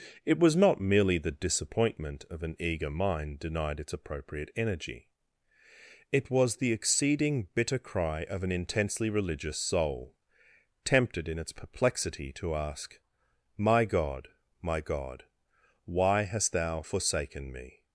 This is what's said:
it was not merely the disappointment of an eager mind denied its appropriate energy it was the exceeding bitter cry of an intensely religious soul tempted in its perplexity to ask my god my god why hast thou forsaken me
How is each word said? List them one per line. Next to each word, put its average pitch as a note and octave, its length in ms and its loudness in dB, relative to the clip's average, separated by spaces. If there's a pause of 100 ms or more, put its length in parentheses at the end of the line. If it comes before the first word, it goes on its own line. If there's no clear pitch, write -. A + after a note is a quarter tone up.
(240)
it D#3 140 2
was E3 160 6
not F#3+ 260 6
merely G2 360 6
the D#2 140 -2
disappointment D#2 960 -2
of D#2+ 140 -8
an D#2+ 160 -6
eager E2 300 -2
mind D2+ 500 -2
denied D#2 400 -4
its - 140 -8
appropriate D2 600 -10
energy F2+ 540 -4 (1000)
it C#3 180 2
was B2+ 280 4
the B2 140 2
exceeding C#3+ 840 2
bitter A#2+ 240 0
cry E2 440 -2
of F#2 200 -4
an F#2 80 0
intensely G2+ 580 0
religious E2+ 480 -2
soul C#2 580 -2 (680)
tempted A2+ 440 2
in D#2+ 100 -4
its D#2+ 140 -10
perplexity - 800 -4
to E2 220 -4
ask D2 440 -6 (580)
my A2+ 280 4
god D2 440 -2 (320)
my D#2+ 200 -2
god C2+ 440 -6 (600)
why F#2 380 2
hast G2+ 300 -2
thou E2 280 0
forsaken D2 720 -4
me B1+ 300 -14 (140)